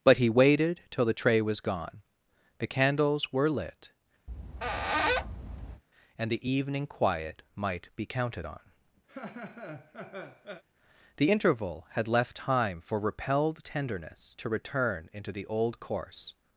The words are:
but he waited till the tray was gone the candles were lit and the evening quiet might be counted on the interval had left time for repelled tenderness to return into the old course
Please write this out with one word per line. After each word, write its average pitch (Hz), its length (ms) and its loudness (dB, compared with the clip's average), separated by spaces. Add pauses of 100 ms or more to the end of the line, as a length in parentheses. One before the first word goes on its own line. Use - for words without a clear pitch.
but 131 140 10
he 120 140 4
waited 147 580 6
till 127 160 0
the 113 80 2
tray 113 300 2
was 107 160 0
gone 95 420 -6 (560)
the - 80 -2
candles 143 680 2
were 139 200 2
lit 107 400 -6 (2250)
and 117 140 -2
the 120 180 -2
evening 139 380 -2
quiet 82 560 0 (140)
might 95 400 -4
be 107 80 -4
counted 120 420 -4
on 76 160 -12 (2500)
the 151 160 4
interval 117 600 2
had 110 160 -2
left 117 280 2
time 110 460 0
for - 160 -4
repelled 139 680 0
tenderness 117 760 -6
to 120 120 -6
return 107 640 -2
into 104 180 -8
the 95 140 -8
old 113 320 0
course - 560 -6 (240)